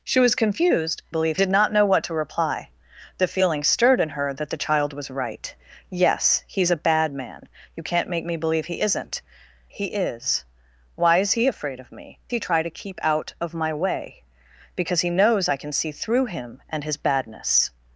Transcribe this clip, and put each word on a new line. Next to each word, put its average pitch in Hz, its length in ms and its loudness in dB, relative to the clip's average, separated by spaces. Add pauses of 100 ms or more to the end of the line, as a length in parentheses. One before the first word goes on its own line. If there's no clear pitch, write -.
She - 160 0
was 247 140 6
confused 214 760 0
believe 160 300 0
did 190 120 2
not 202 220 4
know 208 140 6
what 190 200 4
to 165 100 -4
reply. 151 560 -2 (460)
The 180 100 2
feeling 170 340 0
stirred 247 380 4
in 156 100 2
her 143 240 -2
that 147 160 -6
the 156 80 -4
child 147 340 0
was 139 200 -8
right. 127 420 -6 (340)
"Yes, - 600 2
he's 180 240 0
a 170 140 0
bad 160 280 2
man, 117 380 -10 (260)
you 165 80 -10
can't 175 240 -2
make 170 160 -4
me 165 140 -4
believe 160 300 0
he - 120 -6
isn't. - 400 -2 (520)
He - 220 -6
is. 139 500 -4 (520)
Why 170 220 4
is 196 160 0
he 233 120 2
afraid 139 320 -4
of 127 140 -16
me? 90 340 -16
He - 140 -4
try 160 240 0
to 165 160 -8
keep 196 240 -10
out 156 360 0
of 165 140 -4
my 160 180 -2
way? 156 520 -4 (500)
Because 175 280 -2
he 175 80 0
knows 190 380 4
I 151 80 0
can - 140 -10
see 165 220 -4
through 247 320 0
him 131 440 -8
and 151 140 -4
his 147 140 -4
badness." - 720 0 (240)